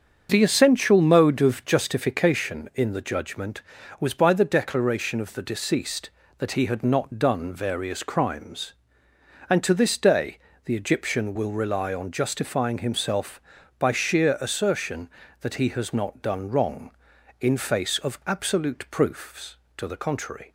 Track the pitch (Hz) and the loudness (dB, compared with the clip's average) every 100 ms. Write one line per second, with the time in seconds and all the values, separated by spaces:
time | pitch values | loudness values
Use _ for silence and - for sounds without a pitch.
0 | _ _ - 208 214 - 277 247 - 196 | _ _ 0 4 4 6 6 6 6 6
1 | 156 170 156 139 139 123 - 160 - 131 | 8 8 8 6 2 2 0 0 0 -2
2 | 135 - 175 143 - - 78 - 117 98 | -2 2 2 2 -4 -10 -8 -2 -2 -2
3 | - 107 - - 101 117 _ - - - | -4 -4 -4 -8 -8 -10 _ -20 -20 -6
4 | 143 - 170 185 180 160 - 131 123 117 | -6 4 4 6 4 2 0 -2 0 -2
5 | - 117 107 - 95 113 - 135 - - | -4 -4 -6 -8 -8 -6 -2 -2 -2 -10
6 | - _ _ _ 123 - 113 117 123 135 | -12 _ _ _ -4 -2 -2 0 0 0
7 | - 110 139 98 87 90 101 87 92 90 | -2 0 0 0 -6 -6 -4 -4 -6 -8
8 | - - 120 73 69 - - _ _ _ | -4 -2 -2 -4 -12 -14 -14 _ _ _
9 | _ _ _ - - 180 - 180 233 - | _ _ _ -20 -2 0 2 2 2 4
10 | 202 117 73 - _ _ - 113 98 156 | 4 4 -2 -10 _ _ -6 -4 0 -2
11 | - 123 104 101 107 104 107 98 95 92 | 0 -4 -4 -4 -4 -2 -2 -2 -2 -6
12 | 92 85 139 - - 143 120 113 120 110 | -6 -6 -6 -4 -4 -2 -2 -2 -4 -4
13 | - 101 - - _ - _ _ 127 120 | -2 -2 -4 -16 _ -20 _ _ 0 0
14 | - 165 160 - 127 - 208 170 - 82 | 0 2 2 0 -4 -2 0 -2 -4 -10
15 | 85 - - _ 120 - 127 123 110 117 | -12 -18 -20 _ -8 -2 -2 -2 -4 -4
16 | 101 - 110 95 98 135 95 - - _ | -4 -6 -6 -4 -2 0 0 -2 -16 _
17 | _ _ _ _ 123 131 - 107 90 - | _ _ _ _ 0 0 0 -2 -2 -4
18 | 139 - - 190 - 185 151 123 - - | -6 -8 -6 -4 -2 -2 -2 -6 -10 0
19 | 147 - - - - - _ - 87 90 | 0 0 -18 -16 -18 -20 _ -12 -10 -6
20 | - 139 - - - | -6 -6 -8 -12 -14